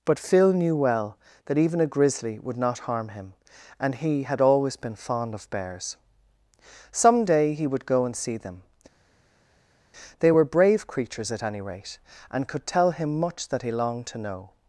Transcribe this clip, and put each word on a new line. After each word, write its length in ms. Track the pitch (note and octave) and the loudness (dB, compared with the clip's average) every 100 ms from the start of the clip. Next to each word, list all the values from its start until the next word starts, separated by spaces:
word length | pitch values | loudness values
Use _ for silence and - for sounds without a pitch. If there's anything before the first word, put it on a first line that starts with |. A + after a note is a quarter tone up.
But 140 | - D3 | 0 -2
Phil 340 | - F#3 F#3+ | 4 6 6
knew 240 | F#3 E3+ | 4 0
well 420 | D#3 C3+ A2+ G#2 - _ _ | 2 2 0 -4 -10 _ _
that 120 | - D3 | -2 2
even 220 | D#3+ E3+ | 2 2
a 80 | D#3 | 0
Grizzly 520 | C#3 C#3+ C3 A2+ G#2+ | 4 2 2 -8 -8
would 180 | - A#2+ | -10 -2
not 300 | B2 A#2+ - | -2 -2 -6
harm 220 | A#2 A2 | -6 -6
him, 240 | G#2 F#2+ _ _ - - - | -12 -16 _ _ -20 -20 -4
and 160 | C#3 | -4
he 280 | B2+ D#3 C#3+ | -2 -2 -2
had 180 | C3+ C3+ | -2 4
always 340 | C3+ C#3 C#3 | 6 6 2
been 200 | - A#2+ | -6 -10
fond 400 | G#2+ - A#2+ A#2 | -10 -6 -4 -4
of 140 | G#2+ - | -10 -8
Bears. 480 | G2+ F#2 F2+ - - _ _ _ _ _ _ - - - | -8 -8 -10 -12 -14 _ _ _ _ _ _ -20 -20 -12
Some 320 | - A#3 A#3+ | 4 6 6
day 300 | G#3 D#3 D3+ | 2 2 2
he 140 | D3+ D3+ | -2 -4
would 180 | C3 | -4
go 200 | - B2+ | 0 0
and 100 | B2 | 0
see 220 | A#2 - A2+ | -6 -8 -8
them; 260 | F#2+ F#2 _ _ _ _ _ _ _ _ _ _ _ _ _ - - _ | -10 -16 _ _ _ _ _ _ _ _ _ _ _ _ _ -20 -20 _
they 140 | E3 | 4
were 140 | E3 | 6
brave 420 | D3 E3 G3 G#3+ - | 4 4 4 4 -2
creatures, 440 | - A#2 - G#2+ | -6 -6 -8 -6
at 120 | A2 | -4
any 180 | A2 G#2 | -6 -6
rate, 380 | G2 F#2 - - _ - - | -10 -12 -14 -20 _ -20 -8
and 180 | B2+ C3+ | -6 -6
could 160 | C#3+ | -8
tell 260 | - F3+ F3+ | -2 2 2
him 280 | E3 D3+ D3+ | 0 -4 -2
much 300 | F3 - - | -4 -6 -6
that 120 | B2+ | -4
he 100 | B2 | -4
longed 360 | A#2 A#2 A#2+ A#2+ | -2 -2 -4 -10
to 120 | A#2 | -10
know. 340 | G#2 F#2+ F#2+ _ | -8 -10 -14 _